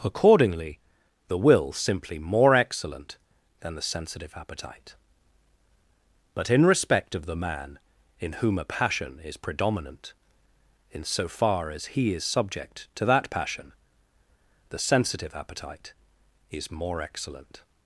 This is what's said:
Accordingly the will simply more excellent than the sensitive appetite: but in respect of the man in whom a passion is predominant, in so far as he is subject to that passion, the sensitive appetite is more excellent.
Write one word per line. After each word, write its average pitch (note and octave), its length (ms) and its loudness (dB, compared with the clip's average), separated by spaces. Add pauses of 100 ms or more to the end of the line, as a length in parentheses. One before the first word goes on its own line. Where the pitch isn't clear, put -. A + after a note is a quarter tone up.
Accordingly G2+ 760 4 (480)
the F2+ 100 0
will F#2+ 360 6
simply - 440 -4
more A2 380 6
excellent D2 640 -2 (420)
than E2 160 -8
the D2+ 60 -8
sensitive - 540 -8
appetite: - 600 -16 (1400)
but F#2 160 -6
in C3 160 6
respect - 480 2
of D#2+ 120 -6
the E2 100 -4
man D2 420 -6 (420)
in E2+ 140 -6
whom G#2+ 240 0
a D#2+ 80 -4
passion D2 580 -4
is D2+ 140 -12
predominant, F2 760 -4 (760)
in D#2 120 -12
so - 240 -4
far F2+ 420 0
as D2+ 180 -10
he A#2+ 260 0
is E2 120 -6
subject - 680 -4
to A2 100 -2
that B2+ 240 4
passion, - 440 -6 (960)
the - 100 -8
sensitive - 560 0
appetite - 580 -12 (560)
is D2+ 220 -8
more E2 300 -4
excellent. - 600 -12 (240)